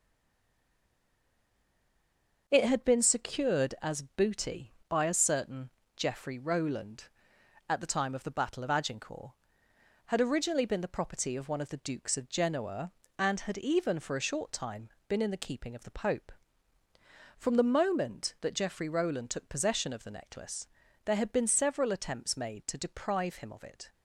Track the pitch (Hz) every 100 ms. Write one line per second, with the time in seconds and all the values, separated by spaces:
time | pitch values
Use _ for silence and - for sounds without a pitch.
0 | _ _ _ _ _ _ _ _ _ _
1 | _ _ _ _ _ _ _ _ _ _
2 | _ _ _ _ _ 285 226 262 - 240
3 | 233 240 - - 269 160 135 - 156 143
4 | 139 - 208 202 - - 131 - _ 160
5 | 160 180 - 143 - 131 131 _ _ -
6 | 147 - - 127 139 170 156 123 101 113
7 | - _ _ _ _ - - 151 165 160
8 | 135 131 156 147 123 - 127 147 151 110
9 | - - 123 _ _ _ _ _ _ _
10 | - 233 240 302 339 311 240 196 175 -
11 | 175 - 139 127 135 147 143 143 - 123
12 | - - 123 - 170 147 104 98 170 _
13 | _ - 196 196 - 196 247 339 294 165
14 | - 185 - 302 - - 123 113 113 _
15 | _ 202 214 190 - 131 123 120 - -
16 | 214 147 - - _ _ _ _ _ _
17 | _ - - - 262 240 240 269 370 339
18 | 123 95 - - 160 - 190 - 160 165
19 | 170 135 120 165 _ 143 190 226 - 117
20 | - 104 - - - - - _ _ _
21 | - 208 226 254 233 - 285 277 254 196
22 | - 120 - - 117 107 - 139 180 -
23 | - 196 180 - 110 104 - - - _